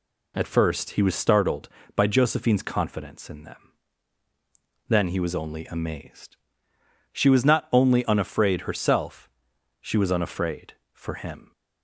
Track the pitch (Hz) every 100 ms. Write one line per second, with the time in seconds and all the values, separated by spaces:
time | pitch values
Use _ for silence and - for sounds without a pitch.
0 | _ _ _ - - - 101 82 - -
1 | 98 - - 107 90 71 - - - -
2 | 107 113 127 117 - 101 - - 82 -
3 | 78 - - 73 76 - _ _ _ _
4 | _ _ _ _ _ _ _ _ _ 110
5 | 92 95 87 85 78 80 80 82 80 78
6 | - - - _ _ _ _ _ _ _
7 | _ - 139 131 135 156 _ 127 127 123
8 | 120 104 95 - 101 90 - 85 - 120
9 | 73 - _ _ _ _ _ _ - 107
10 | 95 87 87 - 85 76 - _ _ _
11 | - 78 85 80 60 _ _ _